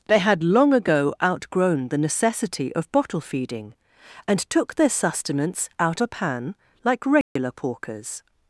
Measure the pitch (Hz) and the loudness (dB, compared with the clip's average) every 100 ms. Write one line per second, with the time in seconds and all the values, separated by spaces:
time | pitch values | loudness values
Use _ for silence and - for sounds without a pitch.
0 | - 208 196 190 170 214 285 262 196 151 | 4 2 4 2 4 4 6 4 4 2
1 | 143 - 180 175 - 185 185 151 127 147 | 2 0 0 -2 -4 0 2 0 0 0
2 | 151 - 226 226 220 - 131 - 160 - | 0 2 0 0 -6 -4 -4 -4 0 -2
3 | - 175 - 139 123 117 107 - _ _ | 0 -6 -6 -6 -6 -8 -12 -20 _ _
4 | - - - 202 - 330 - - 302 - | -20 -12 -2 -2 2 0 0 2 2 2
5 | 180 - - 143 156 180 - - 165 165 | -2 -2 -4 -2 -2 -4 -8 -2 -2 0
6 | 240 - 175 123 123 - _ _ 233 254 | -4 -2 -4 -4 -8 -12 _ _ -2 -2
7 | 269 294 - 135 127 - 131 117 - 107 | 2 2 2 -4 -6 -4 -6 -6 -10 -12
8 | 110 - _ _ | -12 -14 _ _